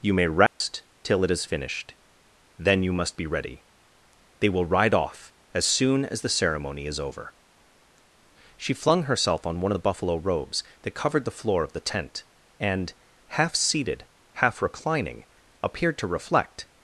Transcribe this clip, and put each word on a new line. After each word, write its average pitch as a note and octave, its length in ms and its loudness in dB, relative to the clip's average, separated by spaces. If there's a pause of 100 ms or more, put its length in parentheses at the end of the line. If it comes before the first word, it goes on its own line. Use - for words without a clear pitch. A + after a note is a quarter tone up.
"You G2+ 140 2
may F2+ 120 4
rest - 540 2 (220)
till F#2+ 200 4
it F2+ 60 2
is F2+ 160 0
finished. - 480 -6 (640)
Then F#2+ 240 4
you F#2 100 0
must F2 260 -2
be E2+ 100 -6
ready: D2 380 -6 (720)
they G#2+ 100 4
will F2+ 160 2
ride G2 300 4
off - 360 -2 (220)
as F2+ 100 0
soon C3+ 420 2
as - 160 -6
the - 140 -2
ceremony C#2+ 520 -2
is D2 120 -6
over." - 360 -8 (1200)
She - 160 -4
flung E3 300 2
herself A2+ 420 0
on E2+ 160 -2
one G2 100 2
of G2 60 2
the G2 80 0
buffalo F2+ 380 0
robes D#2+ 460 -2 (180)
that A2+ 100 -6
covered D3 320 -2
the A#2+ 80 -4
floor F#2+ 320 0
of D2+ 80 -6
the E2 80 -8
tent; - 460 -8 (340)
and F#2+ 320 0 (360)
half - 280 0
seated, - 480 -2 (300)
half - 280 0
reclining, F#2+ 680 -4 (360)
appeared - 360 -2
to - 80 -4
reflect. - 600 -2 (160)